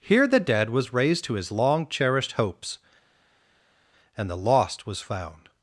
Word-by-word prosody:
Here 220 +8 +6
the 265 -2 +5
dead 110 - +1
was 130 0 -1
raised 155 +8 +2
to 120 - -4
his 95 -3 -6
long 140 +9 +2
cherished 130 -1 0
hopes, 105 -7 -4 1.4
and 105 -4 -5
the 85 - -7
lost 125 +7 +2
was - - -7
found. - - -10
130 Hz, 160 wpm, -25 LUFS, 110-150 Hz, 1.4 s, Here